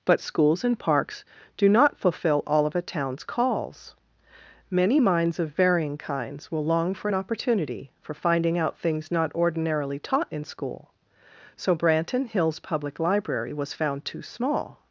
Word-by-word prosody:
But - - +5
schools 155 +5 +2
and 245 -2 +1
parks - - 0 0.3
do 200 -1 +6
not 270 +8 +6
fulfill 165 -5 +1
all 150 0 +3
of 150 - -3
a 175 - +2
town's 140 -5 -5
calls. 245 +1 -2 0.8
Many 185 +10 +4
minds 170 - +3
of 160 -3 -1
varying 170 -4 +2
kinds 140 0 -6
will 155 -2 -2
long 165 +3 +1
for 210 +2 -4
an 205 - +1
opportunity 190 - -2
for 150 - -8
finding 170 +1 +1
out 160 - -1
things 155 -1 -3
not 165 -2 0
ordinarily 160 -4 0
taught 270 - 0
in 150 -1 -6
school. - - -9 0.7
So 180 - +1
Branton 165 +11 +1
Hills' 160 -8 0
Public 145 -3 -5
Library 165 - 0
was 145 -1 -5
found 145 -2 -3
too - - -6
small. 265 +5 -3
165 Hz, 160 wpm, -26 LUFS, 150-190 Hz, 0.8 s, do